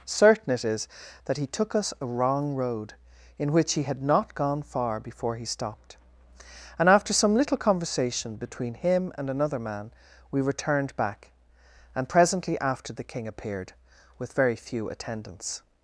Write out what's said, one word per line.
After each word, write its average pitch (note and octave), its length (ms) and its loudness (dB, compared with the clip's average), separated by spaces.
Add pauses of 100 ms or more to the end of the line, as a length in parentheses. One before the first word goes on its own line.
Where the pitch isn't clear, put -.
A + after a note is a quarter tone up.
Certain G#3 480 6
it B2 140 -2
is, A2 220 -2 (380)
that C3+ 120 -2
he D3+ 80 -2
took G#3+ 300 -4
us G#3 260 0
a C3+ 60 -4
wrong C3+ 480 0
road, A#2+ 400 -4 (420)
in D3 140 -2
which D#3+ 220 4
he D3+ 100 0
had C3+ 180 -4
not D3 320 2
gone C#3+ 300 -2
far A#2+ 360 -2
before A#2 360 -6
he A#2 100 -12
stopped, - 520 -8 (840)
and E3+ 100 6
after G3+ 240 6
some G#3 220 4
little C#4 220 2
conversation D3+ 760 0
between A#2+ 380 -6
him F3+ 420 0
and C#3 140 -6
another C#3 300 -2
man, G#2+ 320 -8 (400)
we C#3 100 0
returned C#3 540 -2
back, A2 340 -4 (640)
and C3 160 -4
presently F3 520 4
after C3 340 -4
the A#2+ 100 -10
king A2+ 240 -8
appeared, G2+ 460 -8 (440)
with B2+ 140 -8
very B2+ 240 2
few - 320 -6
attendants. - 760 -10 (200)